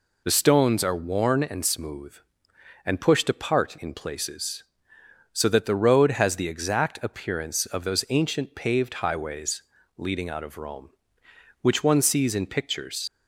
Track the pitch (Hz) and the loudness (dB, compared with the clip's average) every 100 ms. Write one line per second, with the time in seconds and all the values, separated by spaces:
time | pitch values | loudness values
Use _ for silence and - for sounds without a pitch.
0 | _ _ 90 - - 143 131 110 95 90 | _ _ -2 2 6 6 6 2 0 -2
1 | 82 98 117 135 147 95 85 - 78 71 | -2 0 2 0 -2 -4 -4 -4 -6 -10
2 | 71 - _ _ _ _ - - - 95 | -14 -20 _ _ _ _ -20 -10 -4 0
3 | - 151 - - - 151 76 - 85 71 | 4 4 2 -4 0 0 0 -6 -12 -8
4 | - 69 - 76 - - _ _ _ - | -8 -6 -8 -6 -8 -10 _ _ _ -20
5 | - _ _ - 110 107 - 101 117 131 | -20 _ _ -2 2 2 2 2 6 6
6 | 143 123 101 90 85 80 85 107 156 - | 6 4 2 2 -6 -4 -2 0 -2 -4
7 | 113 - - 85 80 - - 92 90 95 | -10 -8 -6 -4 -4 -6 -4 -4 -2 -2
8 | - 135 160 - 135 - 120 123 127 - | 0 0 0 -4 -8 -6 -2 0 -2 -4
9 | 87 82 76 73 76 - _ _ _ - | -4 -2 -6 -6 -8 -8 _ _ _ -8
10 | 90 92 87 78 78 80 76 69 69 _ | -4 -4 -4 -8 -10 -10 -10 -12 -16 _
11 | _ _ _ - - _ 123 - 151 147 | _ _ _ -20 -20 _ 0 2 4 4
12 | 135 143 131 104 92 - - - 65 - | 4 2 0 0 -2 -4 -4 -8 -6 -10
13 | - _ | -10 _